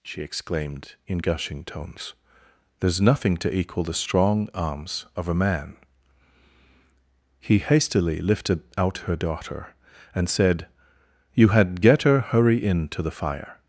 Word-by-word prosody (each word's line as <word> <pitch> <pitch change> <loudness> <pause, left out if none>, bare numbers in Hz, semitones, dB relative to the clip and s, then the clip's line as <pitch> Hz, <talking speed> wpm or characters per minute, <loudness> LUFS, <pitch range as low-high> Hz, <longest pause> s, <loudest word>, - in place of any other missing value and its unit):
she - - -10
exclaimed, 75 -4 -7
in 90 - -4
gushing 80 -3 -4
tones, - - -11 0.7
"there's 90 0 0
nothing 100 -5 +3
to - - -3
equal 90 -1 -3
the 80 0 -6
strong 100 +4 +1
arms 75 -2 -6
of 90 -1 -6
a 85 - -1
man." 95 -4 -1 1.6
He 105 +10 +3
hastily 100 - +2
lifted 95 -3 0
out 95 -1 -1
her 85 -2 -4
daughter, 80 -1 -7 0.4
and 90 -1 -2
said, 90 -3 +2 0.7
"You 110 -2 +7
had 90 -4 +3
getter 140 +5 +6
hurry 115 -1 +3
in 85 -6 0
to - - -6
the - - -4
fire. - - -8
90 Hz, 135 wpm, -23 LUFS, 85-105 Hz, 1.6 s, You